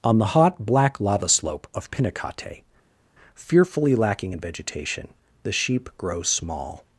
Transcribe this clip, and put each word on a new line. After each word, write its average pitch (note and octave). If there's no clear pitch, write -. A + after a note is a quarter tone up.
On A2+
the A2
hot, D#3+
black C3
lava G2+
slope -
of -
Pinacate, -
fearfully D#3
lacking G2+
in E2+
vegetation, -
the G#2
sheep B2+
grow E2+
small. D2+